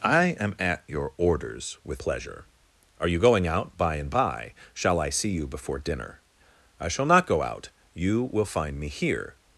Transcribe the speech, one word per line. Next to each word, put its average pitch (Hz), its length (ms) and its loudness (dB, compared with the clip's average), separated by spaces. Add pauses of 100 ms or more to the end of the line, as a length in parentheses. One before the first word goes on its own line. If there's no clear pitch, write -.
"I 165 360 4
am 104 180 0
at 90 300 0
your 69 300 -4
orders 69 680 0
with - 180 -8
pleasure." 52 480 -6 (520)
"Are 87 100 0
you 85 100 2
going 104 280 6
out 85 300 -2
by 80 200 2
and 73 120 -6
by? 71 460 -2 (180)
Shall 87 260 2
I 73 120 0
see - 180 -2
you 80 180 -2
before 69 320 -6
dinner?" 67 440 -6 (580)
"I 80 80 -6
shall 135 200 -2
not 180 200 6
go 80 160 2
out; 55 280 -8 (220)
you 104 380 0
will 107 140 2
find 76 340 -2
me 73 80 -6
here." 71 500 -4 (200)